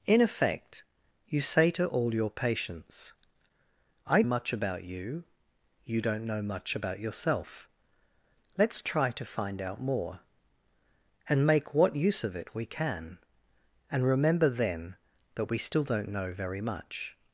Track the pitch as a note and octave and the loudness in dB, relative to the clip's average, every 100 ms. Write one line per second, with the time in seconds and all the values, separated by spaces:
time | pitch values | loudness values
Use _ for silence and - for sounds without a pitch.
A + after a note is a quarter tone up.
0 | - A3+ A#3 - B2 D#2+ _ - _ _ | 4 4 4 2 0 0 _ -20 _ _
1 | _ _ _ D3 C#3 - E3 E3+ F3+ B2+ | _ _ _ 0 2 4 4 2 -2 0
2 | A#2+ A2+ G#2+ - B2 A2+ - E2 - - | 0 0 -2 -2 -2 -2 -6 -10 -14 -16
3 | - _ _ _ _ _ _ _ _ _ | -16 _ _ _ _ _ _ _ _ _
4 | - D#3+ A#2+ A#2+ - G#2+ G2+ F2+ F2+ F2+ | 0 2 2 -2 -2 -4 -4 -4 -8 -8
5 | G2 D#3+ - _ _ _ _ _ - A2+ | -8 -10 -12 _ _ _ _ _ -4 0
6 | A2 G#2+ A2+ G#2+ G#2 F#2+ - - G#2 F#2+ | 0 -2 -4 -4 -2 -4 -4 -4 -4 -4
7 | A2 - E3 A2+ D#2 - - _ _ _ | -6 -2 0 -2 -4 -16 -20 _ _ _
8 | _ _ _ _ _ - A3 - - D#3+ | _ _ _ _ _ 0 2 2 -2 2
9 | C3 - A2+ - G2 G2 F#2+ G2+ C3 B2+ | 0 0 -6 -4 -4 -4 -6 -4 -2 0
10 | E2+ F#2 _ _ _ _ _ _ _ _ | -2 -8 _ _ _ _ _ _ _ _
11 | _ _ - C#3 D3+ D#3 - C#3+ F#3 D3 | _ _ 0 4 6 4 4 4 4 4
12 | F3+ - G#2+ F2+ - A2 A2+ - D#3 F2+ | 2 2 -2 -4 -8 -8 -8 -4 -4 -4
13 | D#2+ F#2 _ _ _ _ _ _ _ C3+ | -10 -16 _ _ _ _ _ _ _ 0
14 | B2+ C3 D3+ E3+ D#3 A#2+ G#2+ E2 E2 F#2 | 2 4 4 4 4 4 0 0 -8 -14
15 | _ _ _ - G#2+ A#2 - D#3 C#3 A2 | _ _ _ -6 -2 -2 0 -2 0 -2
16 | G2+ G2+ F#2 F#2 F#2 G2 A2+ F2+ - - | -2 -4 -4 -4 -4 -4 -4 -6 -10 -12
17 | - _ _ | -12 _ _